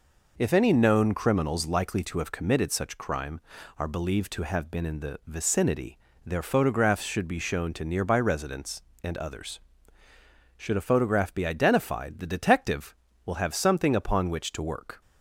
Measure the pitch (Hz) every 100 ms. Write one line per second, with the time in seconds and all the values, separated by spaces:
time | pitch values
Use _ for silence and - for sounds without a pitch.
0 | _ _ _ - 120 180 240 139 113 107
1 | 107 101 120 101 76 85 80 87 92 98
2 | 82 85 78 - 82 135 85 - - -
3 | - 69 69 80 _ - - - 78 80
4 | 87 98 92 - 78 90 78 85 82 78
5 | 73 69 - 80 - - 170 76 60 -
6 | _ _ - 87 - 135 135 110 110 101
7 | - - 82 85 - 90 85 - 80 90
8 | 92 117 117 76 73 67 69 - _ _
9 | 87 85 78 - - - _ _ _ _
10 | - - - _ _ _ - 101 - 127
11 | 117 107 92 - 85 80 160 226 - 58
12 | 71 87 85 90 - 254 - 73 - _
13 | _ _ - 87 87 - 190 185 160 113
14 | - 101 90 82 - - 80 - - -
15 | _ _